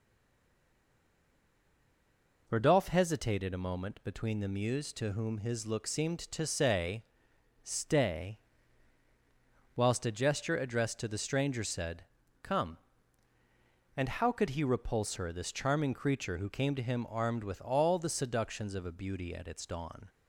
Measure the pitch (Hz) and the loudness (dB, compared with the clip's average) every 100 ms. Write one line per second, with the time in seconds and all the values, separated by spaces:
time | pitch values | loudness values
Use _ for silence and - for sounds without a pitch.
0 | _ _ _ _ _ _ _ _ _ _ | _ _ _ _ _ _ _ _ _ _
1 | _ _ _ _ _ _ _ _ _ _ | _ _ _ _ _ _ _ _ _ _
2 | _ _ _ _ _ 113 131 185 - 170 | _ _ _ _ _ 4 8 6 6 2
3 | 175 151 117 101 95 90 90 90 95 - | 4 0 0 0 0 -2 -2 -2 -4 -6
4 | - - 113 107 98 98 107 131 147 - | -10 -4 -2 0 0 0 0 -2 -4 -4
5 | 110 101 110 110 113 117 107 110 - - | -2 -2 -2 -2 -2 -4 -2 -2 -2 -2
6 | 160 170 - - 156 - 139 98 85 110 | 0 -2 -6 -4 -2 4 4 4 2 -4
7 | - _ _ _ _ _ - - - 151 | -10 _ _ _ _ _ -6 -6 2 4
8 | 113 82 90 110 _ _ _ _ _ _ | 4 0 -6 -10 _ _ _ _ _ _
9 | _ _ _ _ _ _ _ - 123 120 | _ _ _ _ _ _ _ 2 4 4
10 | 123 107 135 143 - 165 127 117 113 - | -2 2 2 2 -2 -2 0 0 0 -2
11 | 113 107 - 139 139 123 104 - 85 85 | -4 -4 0 0 2 0 -4 -2 -4 -6
12 | - _ _ _ - 196 90 82 _ _ | -14 _ _ _ -2 0 0 -6 _ _
13 | _ _ _ _ _ _ _ _ _ - | _ _ _ _ _ _ _ _ _ -2
14 | 131 - 240 240 185 135 139 120 - 117 | -2 2 0 2 0 2 2 2 2 0
15 | 104 - 87 85 87 - 135 147 143 113 | -2 -4 -4 -4 -6 -2 0 2 2 0
16 | 143 135 - 87 98 - 139 135 120 120 | 0 0 -2 -4 -4 -2 0 0 0 -2
17 | 113 110 117 117 101 90 117 135 160 180 | -2 0 0 0 -4 -6 0 4 4 4
18 | 160 - 131 120 107 - 104 95 90 85 | 0 -2 0 0 -2 -4 -4 -4 -6 -6
19 | 95 95 87 85 85 80 - 85 82 - | -6 -4 -4 -6 -8 -10 -8 -6 -8 -12
20 | 98 _ | -16 _